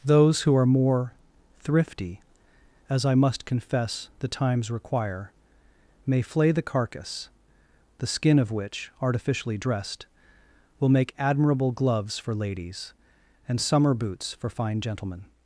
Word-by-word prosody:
Those 150 +2 +7
who 145 -3 +4
are 130 -1 +5
more 130 -1 +3 0.5
thrifty 105 - -1 0.7
(as 135 0 0
I 135 - +4
must 130 -1 +3
confess 120 -3 -3
the 135 - -4
times 125 -4 -1
require) 100 -3 -4 0.8
may 130 -2 +2
flay 160 +5 +3
the 165 0 0
carcass; 125 -4 -5 0.7
the - - -4
skin 150 -2 +4
of 125 -5 +1
which, 105 -1 -6
artificially 120 -3 -2
dressed, 110 -4 -4 0.7
will 135 - +3
make 130 -1 +4
admirable 140 -1 +2
gloves 115 -4 -1
for 115 - -5
ladies, 95 -4 -7 0.5
and 120 -2 -1
summer 145 0 +4
boots 110 -7 -5
for 120 - -7
fine 110 0 -4
gentlemen. 100 -4 -8
125 Hz, 130 wpm, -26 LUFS, 110-135 Hz, 0.8 s, Those